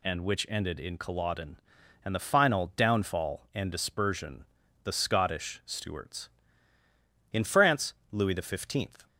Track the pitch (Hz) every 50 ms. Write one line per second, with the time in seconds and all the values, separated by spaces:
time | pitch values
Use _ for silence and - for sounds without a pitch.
0 | - 95 90 87 87 98 101 - - - 110 104 98 90 85 - 73 90 87 82
1 | - - 90 90 87 87 85 82 80 76 90 - _ _ - - - - - _
2 | _ 98 95 90 - - - 143 143 135 107 95 90 87 - - 117 113 117 110
3 | 98 - - 85 80 76 71 - - _ _ 101 98 92 82 - - - _ -
4 | 101 101 92 - - 76 67 57 - _ _ _ _ _ _ _ _ 101 - -
5 | - - 110 95 92 90 80 76 - - - - _ - - - - 85 80 73
6 | - - - - - - _ _ _ _ _ _ _ _ _ _ _ _ _ _
7 | _ _ _ _ _ _ - 110 110 - - 196 202 180 151 135 - - - _
8 | _ _ - 101 101 95 92 90 - - 98 90 - - - 143 - - - -
9 | - _ _